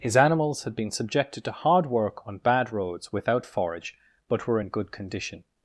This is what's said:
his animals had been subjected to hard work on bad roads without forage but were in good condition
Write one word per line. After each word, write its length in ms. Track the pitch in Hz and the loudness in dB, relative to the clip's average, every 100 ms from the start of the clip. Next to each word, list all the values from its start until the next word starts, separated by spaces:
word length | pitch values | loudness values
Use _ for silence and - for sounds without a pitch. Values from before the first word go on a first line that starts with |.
his 160 | 123 117 | 4 6
animals 460 | 147 160 151 143 | 6 4 0 -2
had 120 | 131 | -6
been 140 | 113 107 | -6 -6
subjected 540 | - 113 143 139 - | -4 -2 0 -2 -6
to 80 | - | -8
hard 340 | - 151 180 | -2 4 4
work 400 | 151 117 104 - - | 4 0 0 -4 -12
on 120 | 98 | -2
bad 340 | 120 127 120 | 2 2 2
roads 400 | 110 92 87 - | -2 -2 -4 -4
without 340 | 101 - 123 | -2 0 0
forage 540 | - - 87 85 - - _ _ _ | 0 -4 -2 -4 -12 -18 _ _ _
but 180 | 113 - | -2 0
were 140 | 113 | -2
in 100 | 104 | 0
good 240 | 107 98 | -4 -6
condition 540 | - 98 98 - 87 _ _ | -8 -8 -8 -8 -12 _ _